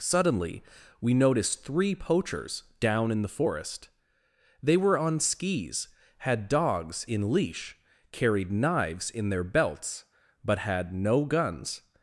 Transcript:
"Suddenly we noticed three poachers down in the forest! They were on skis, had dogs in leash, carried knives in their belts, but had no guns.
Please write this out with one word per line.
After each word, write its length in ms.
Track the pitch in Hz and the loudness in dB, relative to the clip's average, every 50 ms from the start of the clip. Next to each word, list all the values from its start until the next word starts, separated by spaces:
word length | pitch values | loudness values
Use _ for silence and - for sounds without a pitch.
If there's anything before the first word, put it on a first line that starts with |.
"Suddenly 600 | - - - 180 180 175 127 92 87 82 - - - - - - - - - _ | 0 2 2 4 4 4 2 2 -2 -4 -6 -12 -14 -18 -20 -20 -20 -20 -12 _
we 140 | - 117 123 | 0 2 4
noticed 500 | 127 135 135 131 117 101 - - - - | 6 6 6 6 4 2 0 -4 -6 -8
three 300 | - 135 170 196 202 185 | -4 -2 0 0 0 -2
poachers 680 | - - - 165 180 190 - - 73 - - - - - _ _ _ | -4 0 0 2 2 2 -2 -6 -8 -8 -8 -10 -12 -12 _ _ _
down 320 | 117 110 107 110 113 113 | 0 2 2 2 2 2
in 100 | 110 107 | 0 0
the 140 | 104 101 - | -2 -2 -2
forest! 560 | - - 110 85 76 - - - - - _ _ _ _ _ _ _ _ _ _ _ _ _ _ _ | -2 -2 0 0 -4 -8 -10 -12 -12 -16 _ _ _ _ _ _ _ _ _ _ _ _ _ _ _
They 160 | - 143 165 | 2 2 4
were 220 | 185 185 202 190 | 4 4 4 2
on 220 | 143 160 165 160 151 | 4 2 0 0 0
skis, 680 | - - - - 170 190 190 131 85 64 - - - - - _ _ _ _ | 0 -2 -2 -2 -4 -2 -2 -4 -4 -6 -8 -8 -8 -8 -16 _ _ _ _
had 320 | _ - 131 123 110 104 98 | _ -2 -2 -2 -2 0 0
dogs 560 | 139 147 170 147 101 87 82 80 85 - - - | 0 2 2 2 0 -2 -4 -6 -10 -10 -6 -4
in 240 | 117 104 101 101 | -2 -2 0 0
leash, 440 | 131 202 170 87 78 - - - - _ _ _ _ _ _ _ | 0 0 0 -2 -6 -10 -12 -12 -16 _ _ _ _ _ _ _
carried 360 | - - 135 117 107 98 95 90 | -4 0 2 2 2 2 0 0
knives 600 | 101 104 127 160 180 151 98 80 82 90 - - | 0 0 0 2 2 0 -2 -2 -4 -8 -8 -8
in 180 | - 113 104 101 | -6 -4 -2 0
their 140 | 98 90 | 0 -2
belts, 600 | 90 87 - 156 156 92 76 - - - - - - _ _ _ _ _ _ _ - | -2 0 2 2 2 2 -2 -6 -10 -10 -10 -12 -16 _ _ _ _ _ _ _ -2
but 140 | 101 104 95 | 0 0 0
had 340 | - 107 95 90 90 87 | 0 -2 -2 -2 -2 -4
no 320 | 92 95 95 104 117 143 151 | -4 -2 2 2 2 2 2
guns. 560 | 143 147 165 165 107 82 65 - - - - _ _ _ _ | 2 0 0 0 -2 -4 -8 -10 -10 -10 -12 _ _ _ _